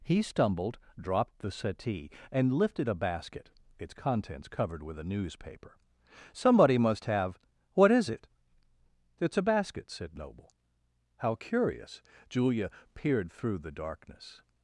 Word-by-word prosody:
He 175 +5 +3
stumbled, 100 - 0 0.2
dropped - - -2
the - - -6
settee, 75 - -6 0.2
and 130 -1 +3
lifted 210 - +1
a 110 - +1
basket, 85 -1 -5 0.3
its - - -12
contents - - -4
covered 80 -2 -4
with 80 +1 -11
a 80 - -10
newspaper. 95 -2 -8 0.6
"Somebody 190 - +7
must 110 -3 +2
have" 100 -5 -1 0.4
"What 200 +3 +9
is 245 -4 +5
it?" 115 - -7 0.9
"It's 170 - -1
a - - +5
basket," 210 -1 0
said - - -10
Noble. - - -16 0.6
"How 115 0 -1
curious!" 235 - -2 0.3
Julia 125 -7 +1 0.2
peered 130 - 0
through 105 +2 -4
the 80 -3 -12
darkness. 80 +2 -12
115 Hz, 135 wpm, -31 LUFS, -, 0.9 s, What